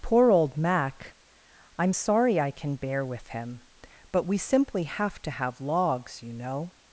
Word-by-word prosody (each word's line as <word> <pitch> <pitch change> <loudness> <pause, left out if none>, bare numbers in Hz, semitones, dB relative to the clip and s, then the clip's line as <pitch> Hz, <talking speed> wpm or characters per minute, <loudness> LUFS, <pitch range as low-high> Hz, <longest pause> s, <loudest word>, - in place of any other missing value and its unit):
Poor 245 0 +6
old 155 -7 +4
Mac! 155 -5 -1 0.6
I'm 175 +3 +2
sorry 220 +4 +3
I 140 -1 0
can 145 0 -6
bear 135 +1 -3
with 125 -4 -9
him, 120 +1 -9 0.5
but 180 -1 +1
we 200 +2 +1
simply 265 -5 +1
have 205 +7 -4
to 155 - -5
have 125 -2 -5
logs, 145 -5 -1
you 115 0 -12
know." 135 +8 -7
150 Hz, 165 wpm, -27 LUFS, 130-185 Hz, 0.6 s, Poor